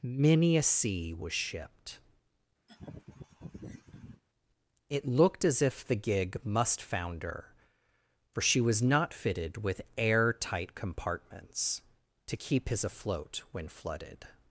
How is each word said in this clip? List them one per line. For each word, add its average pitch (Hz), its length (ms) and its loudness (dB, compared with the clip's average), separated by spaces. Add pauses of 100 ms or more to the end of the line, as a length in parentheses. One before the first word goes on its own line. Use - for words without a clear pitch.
Many 160 540 6
a 151 60 4
sea 87 500 0
was 80 200 -6
shipped. - 640 -8 (3000)
It 139 180 -4
looked 147 380 4
as 147 160 4
if - 240 2
the 127 100 2
gig 98 480 0
must 110 380 0
founder, 85 720 -6 (800)
for - 80 -4
she - 200 2
was 113 200 2
not 143 320 2
fitted 92 500 -4
with 98 200 -2 (160)
air 113 340 4
tight - 420 -6
compartments - 1080 -6 (440)
to 113 100 -4
keep - 320 0
his 110 140 -2
afloat - 600 -6 (100)
when 80 160 -8
flooded. - 580 -10 (240)